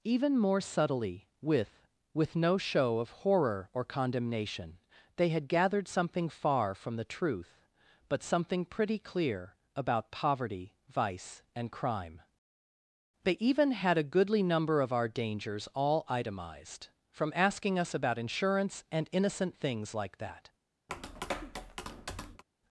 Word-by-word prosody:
Even 255 +6 +3
more 195 -4 +4
subtly 120 - -1
with 140 -8 +1 0.3
with 155 +1 0
no 170 +3 +4
show 125 -10 +2
of 115 0 -5
horror 125 - +3
or 125 -1 -3
condemnation, 115 - -3 0.4
they 175 -1 +4
had 160 -3 -1
gathered 190 +5 +3
something 175 -2 0
far 135 -9 +1
from 115 +5 -8
the 115 -1 -5
truth, 130 - -4 0.5
but - - -1
something 175 +1 0
pretty 220 +4 0
clear 110 - -3 0.2
about 120 -5 0
poverty, 115 - -2
vice, 100 -8 -3
and 120 -2 -5
crime. 90 -8 -4 1.0
They 185 -2 +3
even 275 +4 +4
had 185 -7 +3
a 145 -3 -1
goodly 200 +3 +5
number 160 -4 +3
of 130 - 0
our 120 -1 +2
dangers 110 -2 -4
all 145 +3 +2
itemized, 100 -10 -6 0.2
from 155 0 -2
asking 195 +1 +3
us 175 -1 0
about 135 -7 +1
insurance 195 - 0
and 160 -1 -1
innocent 190 -1 +1
things 115 -8 -4
like 105 -4 -5
that. - - -11
145 Hz, 130 wpm, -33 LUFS, 115-180 Hz, 1.0 s, goodly